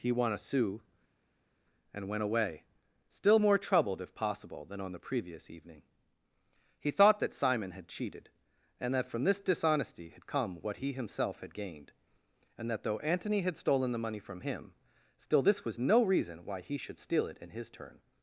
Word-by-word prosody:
He 125 - +1
won 120 -2 +2
a 105 - -4
sou, 110 -1 -1 1.1
and 100 -1 -7
went 105 +1 -2
away, 105 -6 0 0.4
still 215 +2 +5
more 205 -1 +6
troubled, 160 - +2
if 90 - -9
possible, 105 -2 -4
than 100 +1 -10
on 95 -1 -5
the 85 - -10
previous 90 -11 -5
evening. 80 -2 -16 1.0
He 145 - -1
thought 205 +3 +8
that - - -2
Simon 110 -8 +1
had 95 -2 -13
cheated, - - -7 0.5
and 125 +1 -1
that 130 -1 +1
from 115 +2 -3
this 200 0 +3
dishonesty 155 - +1
had - - -23
come 90 -3 -2
what 105 -1 -4
he 140 +1 -3
himself 125 -5 -3
had - - -12
gained; 90 -8 -9 0.6
and 115 +1 -5
that 110 - -3
though 105 -1 -1
Antony 180 +6 +1
had 180 -3 -1
stolen 130 -2 +2
the 120 - -1
money 110 -2 -4
from 95 -2 -11
him, - - -6 0.4
still 135 - +3
this 205 0 +4
was - - -5
no 215 - +6
reason 85 - 0
why 95 -2 -5
he 145 +10 -4
should - - -9
steal - - +1
it - - -12
in - - -14
his - - -8
turn. - - -15
115 Hz, 190 wpm, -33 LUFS, 95-150 Hz, 1.1 s, thought